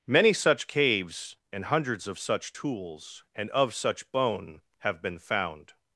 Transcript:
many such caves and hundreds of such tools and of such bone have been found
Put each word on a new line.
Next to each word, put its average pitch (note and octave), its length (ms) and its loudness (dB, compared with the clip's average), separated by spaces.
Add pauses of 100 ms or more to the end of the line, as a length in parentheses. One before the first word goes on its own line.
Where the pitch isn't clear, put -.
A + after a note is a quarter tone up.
many F#3 260 8
such D#3 340 4
caves G#2+ 680 0 (160)
and G2 120 -6
hundreds B2+ 420 -2
of F#2+ 100 -6
such - 360 -4
tools F#2 760 -8 (100)
and G#2+ 160 -6
of C3 240 2
such - 360 -2
bone F#2+ 500 -2 (180)
have F2 220 -2
been F2+ 160 -4
found E2 560 -4 (220)